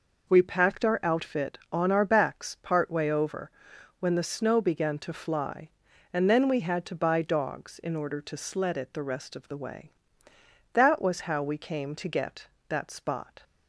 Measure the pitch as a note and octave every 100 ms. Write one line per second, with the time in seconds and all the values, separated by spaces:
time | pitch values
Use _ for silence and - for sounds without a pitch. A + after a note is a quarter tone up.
0 | _ _ _ F#3 F3+ F#3 F#3 - A3 A3
1 | F3 E3 - D3+ C#3 - _ E3 F#3 G3
2 | G3+ A3 D3+ - - - - F3+ - E3
3 | D3+ D3+ D3+ - D3+ _ - - - _
4 | F3+ F3 E3 - A3 A#3 F#3+ D#3 D3+ D3
5 | - D#3+ - D#3 C#3 - D#3 _ _ _
6 | _ F3+ F#3 A#3 C4+ B3+ F3 F3 E3+ E3+
7 | E3 E3 D#3+ D#3 C3 C3+ - - E3+ D#3+
8 | D3 D3 - D3 - F#3+ F#3 D#3 B2+ D#3
9 | C#3 C3 - C#3 _ C#3+ B2+ - D#3 _
10 | _ _ - _ _ _ _ - C4+ D#4+
11 | F#3 F3 - D3 C#3+ D3+ - D#3 C#3 D3
12 | F3+ D3+ C3 - - _ _ D3+ - -
13 | - C3 - - - _